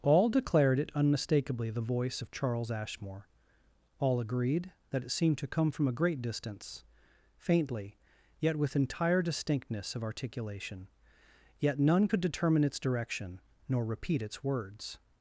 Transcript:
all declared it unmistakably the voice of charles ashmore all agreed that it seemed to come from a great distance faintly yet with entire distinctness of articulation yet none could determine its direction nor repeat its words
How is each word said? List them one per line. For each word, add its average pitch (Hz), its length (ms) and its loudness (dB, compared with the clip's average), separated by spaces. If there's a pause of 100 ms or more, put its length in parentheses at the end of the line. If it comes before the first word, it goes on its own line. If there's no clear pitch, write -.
all 165 260 6
declared 151 500 4
it 151 160 -4
unmistakably 143 720 2
the 113 120 -4
voice 123 420 -2
of 110 100 -10
charles 117 400 -2
ashmore 101 560 -8 (720)
all 127 220 2
agreed 127 500 0 (200)
that 131 120 -2
it - 80 -8
seemed 160 280 2
to 135 80 -6
come 156 240 2
from 139 180 0
a 120 100 -4
great 160 220 0
distance - 640 -8 (500)
faintly 127 640 0 (420)
yet 156 160 0
with 147 220 0
entire 170 440 2
distinctness 139 760 -4
of 113 80 -4
articulation 107 840 -8 (720)
yet 143 220 0
none 175 280 6
could 202 160 0
determine 160 420 2
its 143 160 0
direction 113 640 -4 (260)
nor 123 200 0
repeat 113 340 -2
its - 220 -8
words 110 560 -6 (220)